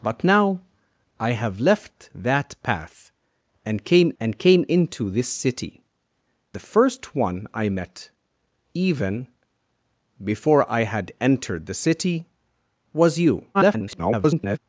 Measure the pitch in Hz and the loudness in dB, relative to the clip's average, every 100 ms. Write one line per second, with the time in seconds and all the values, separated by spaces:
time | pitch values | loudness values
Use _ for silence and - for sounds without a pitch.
0 | 110 - 180 202 202 185 _ _ _ _ | -6 -2 2 2 2 -2 _ _ _ _
1 | _ _ 113 117 113 95 147 208 - _ | _ _ -4 -2 -4 0 0 0 -2 _
2 | - 95 104 139 - - - 90 78 _ | -20 -6 -2 -2 -4 -8 -6 -6 -6 _
3 | _ _ _ _ _ _ 110 107 - 175 | _ _ _ _ _ _ -8 -8 2 4
4 | 170 - 185 208 185 185 - 175 165 - | 4 0 -6 0 4 4 4 0 0 -2
5 | 104 101 127 - 135 - - _ _ _ | -2 -2 -4 -4 -4 -4 -12 _ _ _
6 | _ _ _ _ _ - - 214 262 262 | _ _ _ _ _ -18 -2 2 2 0
7 | - 143 101 90 - 110 107 95 87 - | -8 -2 -2 -2 -8 -4 -2 -2 -6 -14
8 | - _ _ _ _ _ _ 170 185 139 | -20 _ _ _ _ _ _ -2 -2 0
9 | 95 107 127 _ _ _ _ _ _ _ | -2 -4 -8 _ _ _ _ _ _ _
10 | _ _ 101 107 156 147 - 113 110 107 | _ _ -6 -2 2 2 2 -2 -2 -4
11 | 90 - 123 131 - 87 80 90 160 165 | -6 -2 0 0 -2 -8 -8 -4 -2 -2
12 | 185 170 170 _ _ _ _ _ _ 151 | -2 -4 -8 _ _ _ _ _ _ 2
13 | 170 151 170 101 - 202 190 110 98 - | 2 4 2 2 -2 2 2 2 -8 -6
14 | - 110 147 156 98 104 | -2 0 0 0 -2 -4